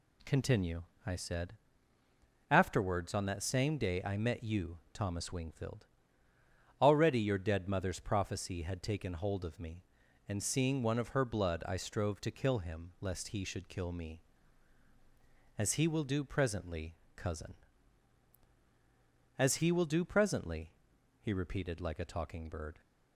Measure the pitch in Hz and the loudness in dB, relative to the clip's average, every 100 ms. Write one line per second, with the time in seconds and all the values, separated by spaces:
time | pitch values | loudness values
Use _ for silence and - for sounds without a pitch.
0 | _ _ - 139 - 117 90 82 82 _ | _ _ 0 0 4 2 2 -4 -8 _
1 | - 87 - 87 87 110 _ _ _ _ | -6 -6 -4 -4 -4 -10 _ _ _ _
2 | _ _ _ _ _ 151 185 135 92 87 | _ _ _ _ _ 4 6 2 2 0
3 | 87 104 98 101 - 131 139 151 104 90 | 0 0 0 -2 0 2 2 0 0 0
4 | 101 101 113 117 113 107 85 85 _ - | -2 0 0 -2 -2 -2 -2 -8 _ -4
5 | 95 85 - 90 80 - 90 104 - _ | -2 -2 -4 -6 -8 -8 -10 -10 -18 _
6 | _ _ _ _ _ _ - _ 135 151 | _ _ _ _ _ _ -20 _ 8 8
7 | 160 123 104 98 95 101 92 95 92 85 | 6 4 2 2 2 2 2 0 0 -4
8 | - 104 92 98 - 87 82 92 - 101 | 0 2 2 -4 -4 -6 -4 -4 -4 -4
9 | 95 82 104 98 85 - 82 85 _ _ | -4 -4 -2 -2 -4 -8 -10 -12 _ _
10 | _ _ - 101 - 139 131 135 110 117 | _ _ -6 -4 0 2 2 2 2 2
11 | 113 135 123 113 92 82 - 95 - 113 | 0 0 0 2 2 2 -2 -4 -2 0
12 | 104 98 113 - 139 123 85 82 87 - | 0 0 -6 -2 0 0 -2 -8 -12 -8
13 | 98 87 - 98 92 98 90 - 87 87 | -6 -4 -6 -6 -4 -8 -8 -6 -4 -4
14 | 80 80 _ _ - _ _ - - - | -8 -12 _ _ -20 _ _ -20 -20 -20
15 | - - - - - - 104 - 160 156 | -20 -20 -20 -20 -14 -2 0 2 2 2
16 | 135 143 139 - 131 101 90 82 80 - | 0 -2 -2 2 2 0 -6 -6 -6 -12
17 | - - - 80 - - - _ _ _ | -20 -6 -6 -4 -10 -16 -20 _ _ _
18 | _ _ _ _ - _ _ _ _ _ | _ _ _ _ -20 _ _ _ _ _
19 | _ _ _ - 135 - 165 175 165 160 | _ _ _ 0 2 4 2 4 2 0
20 | 175 202 208 117 85 80 82 _ _ _ | 2 4 4 0 -2 -6 -6 _ _ _
21 | _ _ - 95 87 98 87 85 85 78 | _ _ -2 -2 0 -4 -4 -4 -4 -6
22 | 85 85 80 82 80 78 78 - _ _ | -6 -4 -6 -8 -8 -8 -8 -12 _ _
23 | _ | _